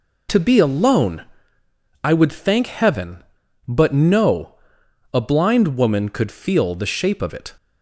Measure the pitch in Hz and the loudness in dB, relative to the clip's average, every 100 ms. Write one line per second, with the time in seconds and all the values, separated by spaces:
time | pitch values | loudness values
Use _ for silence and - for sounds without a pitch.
0 | _ _ - 196 170 247 147 135 240 233 | _ _ -2 0 2 4 4 2 2 2
1 | 104 80 - - _ _ _ _ _ _ | 0 -4 -14 -20 _ _ _ _ _ _
2 | 143 165 160 - - 220 247 - 226 120 | -2 2 2 0 -2 -2 -2 -2 -2 -2
3 | 87 87 _ _ _ _ - 120 160 139 | -10 -14 _ _ _ _ -6 0 2 2
4 | 165 208 196 87 73 _ _ _ _ _ | 2 2 2 0 -6 _ _ _ _ _
5 | _ 127 117 147 185 240 185 127 120 104 | _ -4 0 0 2 2 0 0 0 0
6 | 104 - 107 - - 185 90 90 98 - | -4 -4 -6 -6 -2 0 -2 -4 -6 -4
7 | 185 202 87 - - - _ _ | -4 -4 -8 -8 -18 -20 _ _